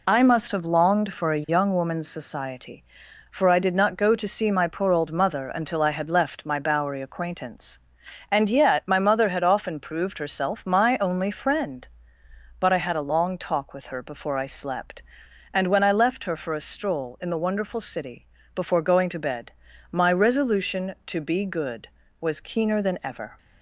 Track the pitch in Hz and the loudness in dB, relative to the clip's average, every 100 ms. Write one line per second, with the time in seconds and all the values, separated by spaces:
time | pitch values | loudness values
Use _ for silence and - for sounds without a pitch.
0 | - 220 262 240 - 196 165 165 175 208 | 4 4 6 6 2 -2 2 4 4 4
1 | 208 - 160 151 147 170 202 180 170 165 | 0 -2 -2 0 2 2 2 0 0 0
2 | 151 160 - 147 135 127 - - _ - | 0 0 -2 -4 -6 -10 -14 -16 _ -20
3 | - - - - 185 180 185 180 202 180 | -20 -20 -20 0 4 4 2 2 0 2
4 | 208 220 208 - 214 190 170 - 196 175 | 2 2 0 -2 0 2 0 0 2 2
5 | 156 165 190 147 131 - 156 160 151 147 | 0 0 0 0 -6 -6 -4 0 0 0
6 | 151 175 151 - 156 147 143 151 143 139 | 0 0 0 -4 -6 -4 0 0 -2 -6
7 | 135 - 175 170 123 98 - - _ _ | -10 -8 -8 -6 -10 -10 -10 -10 _ _
8 | - - - 208 208 247 285 151 - 190 | -20 -20 -2 2 4 4 4 2 2 2
9 | 196 220 214 180 175 202 - 156 - 160 | 4 4 2 2 2 2 0 -8 -6 -4
10 | 190 - 147 - 143 214 - 185 226 247 | -4 -4 -6 -2 -4 -4 0 2 4 2
11 | 190 180 196 196 269 302 196 127 - - | 0 0 -2 -2 -2 -2 -4 -10 -18 -20
12 | - _ - - - - 185 185 165 160 | -20 _ -20 -20 -20 -2 2 2 0 -4
13 | 143 160 180 185 - 151 131 139 - 131 | 0 0 0 -4 -4 -4 -4 -14 -10 -10
14 | - 147 151 135 135 - 143 123 - - | -10 -8 -4 -4 -2 -4 -4 -8 -10 -18
15 | - - - - - 196 185 196 202 202 | -18 -20 -20 -20 -4 -2 2 4 4 4
16 | 240 247 - 160 - 156 - - 208 156 | 2 2 -6 -6 -4 -4 -2 -2 -2 -2
17 | 127 - 175 165 175 196 208 226 - 170 | -4 -8 -4 -2 -2 -2 -4 -2 -2 -2
18 | 135 120 _ _ _ - 180 175 160 180 | -8 -14 _ _ _ -8 0 0 4 2
19 | 180 170 147 120 117 _ - - - 175 | 2 -2 -4 -4 -10 _ -20 -20 -6 2
20 | 175 180 220 254 262 202 180 190 185 - | 2 4 4 2 2 0 0 -4 -6 -10
21 | - 170 147 175 202 175 139 117 - _ | -8 -6 -2 -2 -2 -4 -4 -8 -14 _
22 | _ _ 165 151 - 226 220 214 196 180 | _ _ -4 -4 -4 -2 0 2 0 -2
23 | 135 - 113 - _ _ | -6 -8 -12 -14 _ _